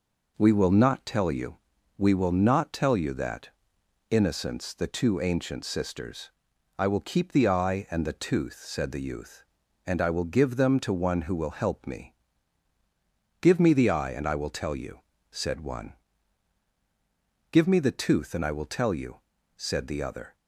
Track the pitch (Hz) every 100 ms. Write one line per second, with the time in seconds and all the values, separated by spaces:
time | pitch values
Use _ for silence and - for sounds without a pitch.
0 | _ _ _ - 107 104 92 101 131 127
1 | - 110 90 65 62 - _ _ _ -
2 | 98 95 90 90 104 143 151 - 139 113
3 | 73 65 62 57 - _ _ _ _ _
4 | _ 113 92 - 65 62 - - 85 -
5 | 123 87 90 85 - 64 - - - -
6 | 60 - - _ _ _ _ - 98 101
7 | - 175 180 151 110 92 92 95 101 85
8 | 76 - - - 62 - - - 69 69
9 | 67 58 - - _ _ _ _ - 90
10 | 85 85 85 117 139 120 131 135 - 92
11 | 90 87 82 87 78 - 107 80 - 62
12 | - _ _ _ _ _ _ _ _ _
13 | _ _ _ _ 165 180 170 135 117 80
14 | 67 64 76 76 73 - 82 71 60 -
15 | _ _ _ - 85 65 71 60 53 -
16 | _ _ _ _ _ _ _ _ _ _
17 | _ _ _ _ _ 160 165 185 135 -
18 | - 110 71 87 78 76 78 - 120 80
19 | 64 58 _ _ _ _ - 76 65 73
20 | 67 60 55 _